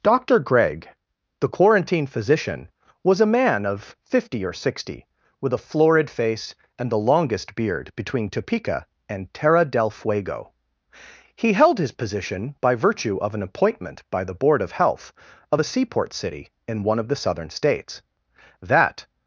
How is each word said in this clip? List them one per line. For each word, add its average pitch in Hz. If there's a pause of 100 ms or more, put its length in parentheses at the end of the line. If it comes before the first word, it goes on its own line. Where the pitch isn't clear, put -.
Doctor 240
Gregg, 101 (520)
the 135
quarantine 180
physician, 107 (340)
was 185
a 214
man 160
of 101
fifty -
or 90
sixty, - (340)
with 131
a 120
florid 160
face 113 (240)
and 123
the 113
longest 117
beard 92
between 113
Topeka 104 (200)
and 95
Terra 165
del 117
Fuego. 92 (840)
He 226
held 285
his 151
position 104
by 127
virtue 120
of 104
an 107
appointment 98
by 95
the 92
Board 135
of 87
Health - (380)
of 151
a 156
seaport 247
city 73 (180)
in 107
one 110
of 113
the 131
Southern 82
states. - (580)
That 131 (180)